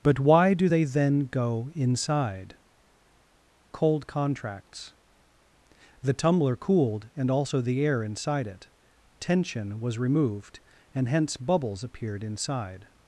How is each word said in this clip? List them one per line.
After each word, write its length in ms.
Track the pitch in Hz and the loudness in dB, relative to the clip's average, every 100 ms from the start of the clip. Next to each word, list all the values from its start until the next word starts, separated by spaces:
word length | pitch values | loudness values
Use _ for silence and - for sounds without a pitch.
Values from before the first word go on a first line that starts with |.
"But 160 | 147 135 | 4 4
why 360 | 139 160 190 | 6 6 6
do 120 | 185 | 4
they 200 | 185 165 | 4 2
then 400 | 151 143 143 143 | 2 2 4 2
go 480 | 131 131 120 113 127 | 0 -2 -2 -2 -6
inside? 800 | 165 127 123 - 147 123 95 95 - _ _ _ _ _ _ _ _ _ _ _ | -2 0 0 0 -2 -2 -6 -14 -20 _ _ _ _ _ _ _ _ _ _ _
Cold 340 | - 160 156 - | -2 0 0 -4
contracts. 840 | 147 143 135 110 98 _ - - _ _ _ _ _ _ _ _ _ - _ | -4 -2 -2 -6 -12 _ -20 -20 _ _ _ _ _ _ _ _ _ -20 _
The 120 | 131 | -2
tumbler 420 | 131 160 180 139 | 0 2 4 2
cooled 540 | 120 - 190 127 107 - - | 0 2 2 2 -2 -10 -4
and 120 | 131 | 0
also 320 | 131 139 139 | 0 0 -2
the 240 | 120 127 | 0 0
air 180 | 147 127 | 0 0
inside 440 | 107 104 - 147 110 | -4 -6 -4 -2 -4
it. 220 | 92 - _ _ _ _ _ | -10 -20 _ _ _ _ _
Tension 600 | - 180 170 117 101 107 | 0 0 0 -6 -8 -6
was 180 | 120 113 | -4 -2
removed, 640 | 127 151 135 101 - - _ _ _ | 2 2 2 -2 -12 -20 _ _ _
and 140 | 135 123 | -4 0
hence 260 | 160 156 | 0 0
bubbles 480 | - 127 180 123 98 | -4 0 0 0 -6
appeared 400 | 120 - 113 101 | -10 -8 -8 -6
inside. 640 | 110 107 - 131 95 95 - _ | -8 -6 -6 -6 -6 -12 -20 _